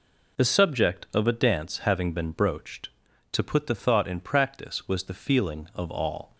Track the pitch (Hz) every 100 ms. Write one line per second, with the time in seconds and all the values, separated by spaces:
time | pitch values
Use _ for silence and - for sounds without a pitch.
0 | _ _ _ - 131 - 196 123 95 87
1 | - - 107 117 123 82 78 - - 90
2 | 87 82 82 - 101 76 - - - _
3 | _ _ _ - - 151 - 113 - 110
4 | 92 90 - 143 135 - - - - 92
5 | - - - 135 90 78 78 - 85 -
6 | 80 80 -